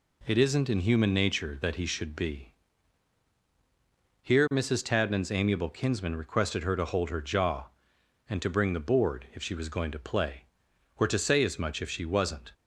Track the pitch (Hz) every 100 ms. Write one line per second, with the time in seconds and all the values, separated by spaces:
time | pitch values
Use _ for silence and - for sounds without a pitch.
0 | _ _ - 110 135 143 131 98 92 120
1 | 104 95 98 - 78 71 85 85 85 -
2 | 80 76 85 71 - _ _ _ _ _
3 | _ _ _ _ _ _ _ _ _ _
4 | _ _ - 127 147 135 123 120 - 113
5 | 107 101 90 101 104 95 85 - 131 113
6 | 90 80 80 113 98 95 85 92 85 95
7 | 85 85 73 98 90 69 - _ _ _
8 | _ _ _ 98 98 92 98 85 78 131
9 | 95 67 - 90 - 82 80 87 80 67
10 | - 107 78 69 _ _ _ _ _ -
11 | 110 101 - 143 110 - 80 - 80 -
12 | 82 98 87 71 - _